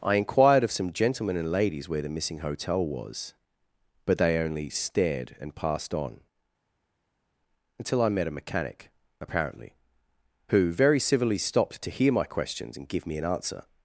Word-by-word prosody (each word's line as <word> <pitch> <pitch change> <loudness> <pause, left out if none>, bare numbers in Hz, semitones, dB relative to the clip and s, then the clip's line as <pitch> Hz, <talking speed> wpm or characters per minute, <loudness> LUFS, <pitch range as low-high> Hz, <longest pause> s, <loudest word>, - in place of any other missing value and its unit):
I 100 -1 +3
inquired 135 +6 +7
of 115 - 0
some 90 -3 -2
gentlemen 110 -4 0
and 80 -1 -3
ladies 95 -7 0
where 75 -2 -3
the 75 - -7
missing 80 +1 -4
hotel 80 +5 -2
was; 75 -3 -7 0.7
but - - +3
they 85 -1 +3
only 80 -2 -3
stared 60 -1 -1
and 75 +2 -11
passed - - -4
on; - - -5 1.6
until 125 -2 0
I 115 - +5
met 95 -5 0
a 80 - -4
mechanic, 70 - -6 0.3
apparently, - - -5 0.7
who 90 -4 +4
very 140 - +6
civilly 120 -6 +2
stopped - - 0
to - - -6
hear 135 +2 +3
my 130 - +2
questions - - -6
and 70 - -13
give - - -5
me 75 -1 -5
an 75 - -6
answer. 90 +1 -4
90 Hz, 165 wpm, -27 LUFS, 80-110 Hz, 1.6 s, inquired